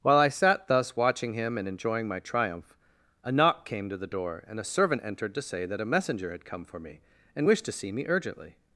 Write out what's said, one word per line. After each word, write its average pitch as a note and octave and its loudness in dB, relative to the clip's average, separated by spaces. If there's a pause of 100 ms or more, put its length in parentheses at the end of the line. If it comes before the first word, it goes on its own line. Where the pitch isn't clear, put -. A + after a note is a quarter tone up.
While C#3+ 6
I D3 8
sat - 2
thus B2+ 2
watching A#2+ 2
him A#2 -2
and G2 -4
enjoying A2 -2
my F#2 -4
triumph, F#2+ -4 (480)
a B2+ -2
knock D#3 4
came G2+ -6
to G2 -4
the F#2 -6
door F2+ -6
and G#2+ -10
a G#2+ -8
servant E3+ 2
entered G#2 -6
to C#3+ -4
say F2+ -6
that G2 -6
a G#2+ -4
messenger A2+ -2
had E2+ -12
come F2 -10
for F2 -14
me, D#2 -16 (340)
and D3+ 2
wished G#3+ 2
to - -2
see - -8
me B2+ -4
urgently. G#2+ -4 (180)